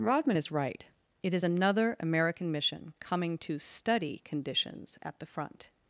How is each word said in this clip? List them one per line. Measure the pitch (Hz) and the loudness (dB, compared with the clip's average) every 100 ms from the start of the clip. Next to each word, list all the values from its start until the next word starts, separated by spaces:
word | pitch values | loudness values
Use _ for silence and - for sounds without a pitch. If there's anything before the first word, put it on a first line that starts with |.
Rodman | 226 277 302 175 | 4 4 4 2
is | 147 | 2
right. | 151 135 - - _ _ _ | 0 -2 -6 -16 _ _ _
It | 190 | 0
is | 180 | 2
another | 175 175 190 202 226 - | 4 4 4 4 2 0
American | 160 160 165 165 175 | 2 4 2 0 -2
mission | 151 - 160 - - | 0 -2 -4 -14 -16
coming | - 180 170 165 | -4 -2 -2 -4
to | - 147 | -4 -4
"study | - - - 233 156 - - | -4 -4 0 0 -2 -8 -6
conditions" | 151 135 123 - - - - | -4 -2 -2 -2 -8 -12 -12
at | - - | -12 -12
the | 160 | -12
front. | - 147 - - _ | -8 -10 -12 -20 _